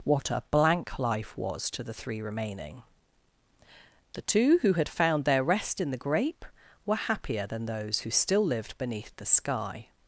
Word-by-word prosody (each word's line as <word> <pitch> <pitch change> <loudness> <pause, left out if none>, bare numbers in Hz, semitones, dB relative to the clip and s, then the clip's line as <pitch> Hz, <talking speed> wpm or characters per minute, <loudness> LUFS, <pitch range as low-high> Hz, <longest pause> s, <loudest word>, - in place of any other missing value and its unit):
what 145 -2 +1
a - - -2
blank 160 0 +3
life 115 -4 -3
was - - -4
to - - -6
the 115 - -9
three 110 -1 -8
remaining! 105 -7 -7 1.3
The - - -9
two 270 +11 +5
who 195 - +5
had 155 -3 0
found 160 -4 +2
their 135 -2 +4
rest 185 +5 0
in 155 -7 -1
the 130 - -3
grape 155 - -2 0.4
were 215 +1 +1
happier 115 - -3
than 115 +2 -6
those 110 -1 -2
who 115 - -8
still 200 - +4
lived 115 - -3
beneath 120 -5 -7
the - - -13
sky. - - +2
135 Hz, 175 wpm, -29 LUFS, 110-175 Hz, 1.3 s, two